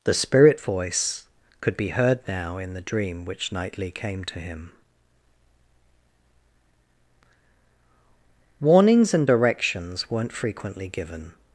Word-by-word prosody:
The - - +1
spirit 145 +2 +6
voice 90 -2 -3 0.3
could - - -2
be - - -4
heard 125 0 +1
now 90 -2 -7
in 95 -1 -10
the 90 - -11
dream 90 -4 -5
which 95 +3 -7
nightly 95 0 -7
came 95 0 -8
to 90 - -8
him. 85 -1 -13 3.9
Warnings 200 +8 +6
and 155 -4 +3
directions 115 -8 0
weren't 115 0 -4
frequently 100 -4 -8
given. 80 -2 -11
95 Hz, 110 wpm, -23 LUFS, 90-120 Hz, 3.9 s, spirit